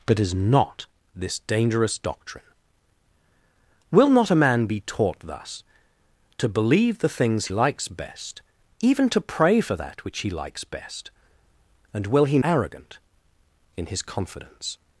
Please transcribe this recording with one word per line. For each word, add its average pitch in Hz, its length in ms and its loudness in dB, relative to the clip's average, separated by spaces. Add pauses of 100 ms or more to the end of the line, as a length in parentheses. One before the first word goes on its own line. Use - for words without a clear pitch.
"But 110 140 2
is 92 140 0
not 104 540 0 (280)
this 90 240 -8
dangerous 110 580 0
doctrine? - 460 -10 (1500)
Will 247 180 8
not 247 220 4
a 180 40 6
man 127 300 4
be 104 160 -4
taught - 420 -2
thus - 400 -14 (760)
to 123 120 0
believe 135 500 2
the 156 100 0
things 110 400 0
likes 120 380 -2
best, - 540 -12 (400)
even 269 280 4
to 208 120 0
pray 196 400 2
for 107 140 -2
that 73 280 -12
which - 180 -8
he 107 80 -4
likes 73 340 -8
best? - 480 -14 (840)
And 101 140 -6
will 143 180 4
he 143 180 2
arrogant - 540 -2 (760)
in 85 120 -6
his 90 140 -8
confidence?" - 760 -10 (240)